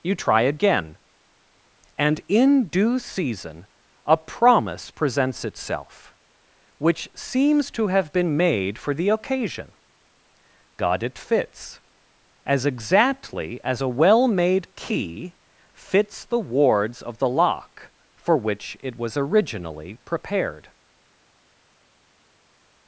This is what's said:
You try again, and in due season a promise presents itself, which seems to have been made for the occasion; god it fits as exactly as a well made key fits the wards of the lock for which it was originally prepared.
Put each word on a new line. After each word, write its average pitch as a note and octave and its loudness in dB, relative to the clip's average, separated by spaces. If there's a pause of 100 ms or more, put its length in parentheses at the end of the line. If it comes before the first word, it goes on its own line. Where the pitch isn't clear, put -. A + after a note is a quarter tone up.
You F#3 0
try A2+ 4
again, C3 0 (1000)
and D3 0
in C4 4
due G#3 0
season F#2+ -8 (380)
a D#3 4
promise C#3+ 2
presents C3 -2
itself, - -8 (640)
which D#3+ 0
seems D4 0
to A3 -2
have F#3 0
been F3+ 0
made A2+ 0
for C#3+ -4
the E3+ 0
occasion; G#3+ -4 (1040)
god F#2 0
it B2 -6
fits - -4 (640)
as C3+ 0
exactly B2+ 0
as B2+ -4
a C3+ -2
well F3+ 4
made F#3 0
key B2 -6 (380)
fits - -2
the A#3+ -2
wards A#2+ 2
of A#2 -12
the B2+ 0
lock C3 -2 (240)
for - 2
which G#2+ -4
it B2+ -8
was A2+ -6
originally G#2+ -2
prepared. A#2+ -6 (2250)